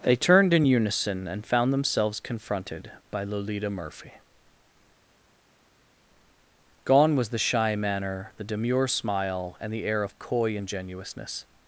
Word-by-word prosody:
They 125 - +5
turned 180 +8 +7
in 165 -3 +6
unison 105 -7 +1
and 105 +4 -7
found 120 +3 +2
themselves 110 -6 0
confronted 105 -5 -7 0.2
by 100 - -4
Lolita 105 +1 -4
Murphy. 85 -7 -9 2.7
Gone 145 +3 +6
was 125 -4 0
the 115 - -4
shy 110 -1 +2
manner, 100 -2 -4
the 105 - -9
demure 120 +5 0
smile 95 -6 -2
and 110 0 -7
the 110 - -5
air 105 -1 0
of - - -11
coy 115 -3 -1
ingenuousness. 95 -2 -8
105 Hz, 130 wpm, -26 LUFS, 100-120 Hz, 2.7 s, turned